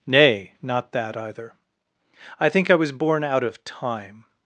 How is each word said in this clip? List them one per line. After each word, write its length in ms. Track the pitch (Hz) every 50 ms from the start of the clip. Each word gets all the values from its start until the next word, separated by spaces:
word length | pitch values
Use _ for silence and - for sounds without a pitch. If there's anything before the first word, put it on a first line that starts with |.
| _
"Nay, 460 | - 131 139 151 139 110 98 95 - _ _
not 300 | - 127 123 123 120 _
that 240 | - 127 113 110 110
either. 380 | 113 110 110 107 - 117 113 _ _ _ _ _ _ _ _ _ _ _ _ _ _ - - - _
I 100 | 156 151
think 200 | - 190 185 -
I 60 | 185
was 160 | 165 160 147
born 320 | 135 127 156 156 160 151 151
out 200 | 143 135 131 123
of 200 | 113 - - _
time. 640 | - - - 139 123 117 107 101 95 104 110 113 _ _ _ _